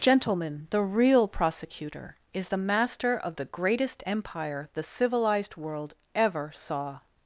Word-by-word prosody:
Gentlemen, 180 - +4
the 210 - +3
real 235 +4 +6
prosecutor 160 -4 -4 0.2
is 185 -1 -4
the 190 -1 -1
master 240 +4 +2
of 175 -5 -6
the 140 -4 -6
greatest 230 - 0
empire 155 -8 -4
the 155 - -3
civilized 215 -1 +1
world 155 -1 -7 0.2
ever 175 -10 +2
saw. 140 -4 -6
190 Hz, 130 wpm, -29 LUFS, 155-220 Hz, 0.2 s, real